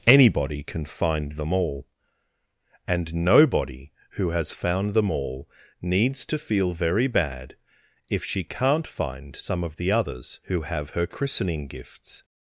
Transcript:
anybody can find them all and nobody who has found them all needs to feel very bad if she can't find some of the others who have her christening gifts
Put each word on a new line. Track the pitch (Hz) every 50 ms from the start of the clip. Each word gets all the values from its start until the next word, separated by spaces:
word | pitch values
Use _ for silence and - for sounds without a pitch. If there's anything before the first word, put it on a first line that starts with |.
| -
anybody | 117 131 143 135 110 78 76 71 69 73 73 71
can | - - 85 76
find | - - - 92 82 80 76 76 73 73
them | 76 76 78 90
all | 95 90 78 71 69 - _ _ _ _ _ _ _ _ _ _ _ _ _ _ _ _ _ _ _ _
and | - 90 87 85 80 82
nobody | 85 85 90 101 139 160 135 85 76 69 69 65 65 67 - _ _ _ _
who | - - 95 85
has | 82 85 80 -
found | - - - 87 87 95 101 104 101
them | 110 104 98
all | 82 71 67 65 65 67 73 _ _ - - _ _ _
needs | - 87 90 95 113 131 139 - -
to | - -
feel | 147 - - 113 98 95 90
very | 85 80 85 82 87 107 127
bad | 135 113 98 80 69 65 65 64 62 - _ _ _ _ _ _ _ _ _ _ _
if | 104 90 -
she | - - 98 87
can't | _ - - 127 135 147 165 160
find | - - - 87 67 65 67 69 71 71
some | - - - 92 87 87
of | 82 78
the | - 90 92
others | 101 117 98 - 65 64 - - - - _
who | - 95 85 76
have | - 85 78 76 -
her | - 85 87
christening | - - - 139 139 - - 101 92 82 76 71
gifts | 67 - 64 62 - - - - - - - _ _ _ _ _